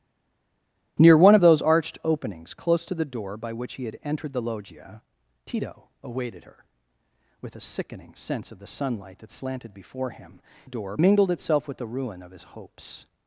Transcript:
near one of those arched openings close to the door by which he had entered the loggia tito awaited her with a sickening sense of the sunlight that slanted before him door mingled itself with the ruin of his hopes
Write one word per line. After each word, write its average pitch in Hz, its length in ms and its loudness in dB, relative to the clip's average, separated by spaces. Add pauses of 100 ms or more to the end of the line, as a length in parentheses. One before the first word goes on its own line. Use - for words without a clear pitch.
(1000)
near 165 160 12
one 190 200 10
of 202 60 6
those 165 200 8
arched 160 440 0
openings 107 500 -4
close - 320 -2
to - 80 -6
the 160 100 -2
door 107 320 -8
by 113 160 -8
which 120 220 -8
he 127 100 -8
had 113 180 -8
entered 147 300 -6
the 131 80 -2
loggia 104 600 -10 (420)
tito - 440 -6 (140)
awaited 120 420 -8
her - 200 -20 (800)
with 120 120 -12
a 113 60 -14
sickening - 540 -8
sense - 360 -6
of 95 100 -18
the 101 60 -14
sunlight 101 520 -6
that 110 120 -20
slanted 127 440 -10
before 127 360 -8
him 85 300 -18 (240)
door 104 360 -8
mingled 196 300 6
itself 160 360 0
with 135 120 -10
the 120 80 -6
ruin 110 360 -6
of 90 100 -16
his - 120 -18
hopes - 640 -16 (180)